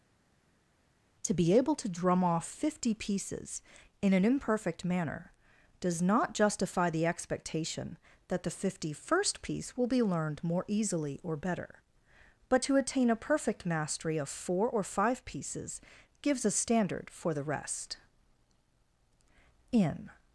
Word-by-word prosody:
To 220 - +2
be 180 +2 +5
able 275 +5 +5
to 250 - -5
drum 180 0 +3
off 170 -1 +2
fifty 290 -7 -1
pieces 200 -2 -5 0.4
in 200 -1 +4
an 190 0 +6
imperfect 215 - +1
manner 175 0 -3 0.5
does 175 -2 -1
not 215 +5 +3
justify 200 -4 +2
the 165 0 0
expectation 170 -1 -4 0.3
that 180 -1 -2
the 175 - -3
fifty 175 -2 -4
first 345 - +1
piece - - -7
will 245 -1 +2
be 250 0 +3
learned 160 -8 -1
more 175 +1 -1
easily 180 -10 -1
or 160 -2 -3
better; 175 +3 -6 0.7
but 255 -1 +5
to 275 +2 +2
attain 260 -2 +3
a 230 - +4
perfect 270 -4 -1
mastery 160 -1 -1
of 140 -2 -3
four 185 +9 0
or 225 -6 0
five 220 +8 +1
pieces - - -7 0.4
gives 290 -5 +1
a 210 - +4
standard 215 -5 +2
for 170 - -3
the 145 -3 -4
rest. 145 -2 -4 1.8
In - - +2
185 Hz, 140 wpm, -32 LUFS, 170-230 Hz, 1.8 s, an